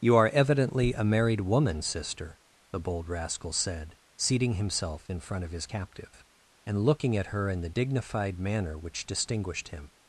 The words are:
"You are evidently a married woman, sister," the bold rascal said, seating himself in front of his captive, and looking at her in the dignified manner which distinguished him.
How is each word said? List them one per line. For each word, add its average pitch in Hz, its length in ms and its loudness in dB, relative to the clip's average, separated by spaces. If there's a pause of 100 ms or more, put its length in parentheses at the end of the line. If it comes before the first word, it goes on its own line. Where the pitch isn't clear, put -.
"You 117 120 8
are 110 140 8
evidently 135 640 4
a 113 100 0
married 110 380 4
woman, 95 420 2
sister," - 560 -6 (320)
the 95 80 -4
bold 85 280 -4
rascal 82 460 -6
said, 80 420 -4 (220)
seating 123 380 2
himself 92 560 -4
in 87 80 -4
front 90 260 -6
of 80 60 -8
his 85 160 -6
captive, - 580 -10 (420)
and 104 200 0
looking 131 320 2
at 98 180 -4
her 101 160 -2
in 92 140 -2
the 82 80 -6
dignified 110 680 -2
manner 95 400 -2
which 82 300 -10
distinguished 98 600 -4
him. 76 240 -14 (160)